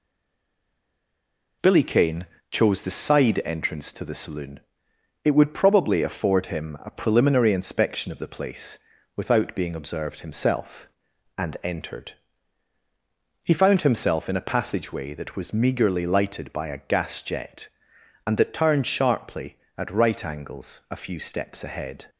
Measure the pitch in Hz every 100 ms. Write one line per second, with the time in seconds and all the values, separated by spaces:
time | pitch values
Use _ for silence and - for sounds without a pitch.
0 | _ _ _ _ _ _ _ _ _ _
1 | _ _ _ _ _ _ - 185 - 104
2 | 82 80 - _ _ - 110 98 - -
3 | - 147 123 98 - 82 71 78 - -
4 | 78 76 - 76 71 71 _ _ _ _
5 | _ _ 151 143 147 - 196 202 139 90
6 | 76 - 101 95 - 85 78 73 - -
7 | 113 110 143 135 117 95 - - 107 -
8 | - 78 78 - 69 - - - _ _
9 | _ - 98 113 98 - 87 82 78 80
10 | 76 - 80 - 123 90 - - - _
11 | _ _ _ - 87 - 90 82 - 60
12 | - - _ _ _ _ _ _ _ _
13 | _ _ _ _ - 160 190 196 143 117
14 | 95 80 - 92 - 120 110 92 - 78
15 | 69 76 - - 87 107 127 123 107 90
16 | 87 95 101 - 76 78 78 71 _ 98
17 | - - - 69 60 - - _ _ _
18 | _ _ - 107 113 - 160 147 131 -
19 | 135 113 - - 69 _ _ - 92 98
20 | 117 107 82 76 71 69 - - _ -
21 | - 85 - - - - 71 76 69 67
22 | -